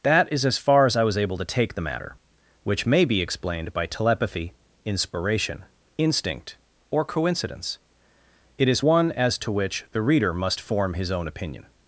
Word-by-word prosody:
That 160 Hz, +6 st, +5 dB
is 140 Hz, -2 st, +1 dB
as 130 Hz, -, +3 dB
far 140 Hz, -1 st, +6 dB
as 125 Hz, -, +2 dB
I 115 Hz, -, +4 dB
was 110 Hz, -2 st, +1 dB
able 100 Hz, -3 st, -1 dB
to -, -, -5 dB
take -, -, -1 dB
the -, -, -5 dB
matter, -, -, -7 dB, 0.5 s
which 100 Hz, +2 st, -1 dB
may 175 Hz, +9 st, +6 dB
be 110 Hz, -, +1 dB
explained 85 Hz, -1 st, -5 dB
by -, -, -1 dB
telepathy, 110 Hz, -7 st, -1 dB, 0.3 s
inspiration, 95 Hz, 0 st, -2 dB, 0.3 s
instinct, 160 Hz, 0 st, -1 dB, 0.3 s
or 155 Hz, +1 st, 0 dB
coincidence. 170 Hz, +3 st, -2 dB, 0.8 s
It 135 Hz, -, +3 dB
is 130 Hz, +2 st, +3 dB
one 165 Hz, +2 st, +5 dB
as 125 Hz, -1 st, +1 dB
to 110 Hz, -, -5 dB
which 100 Hz, -2 st, -2 dB
the 110 Hz, -, -1 dB
reader 150 Hz, -, +3 dB
must 95 Hz, +2 st, -2 dB
form 100 Hz, -5 st, -2 dB
his 95 Hz, 0 st, -4 dB
own 90 Hz, -3 st, -3 dB
opinion. 75 Hz, -, -10 dB
110 Hz, 175 wpm, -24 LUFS, 95-140 Hz, 0.8 s, far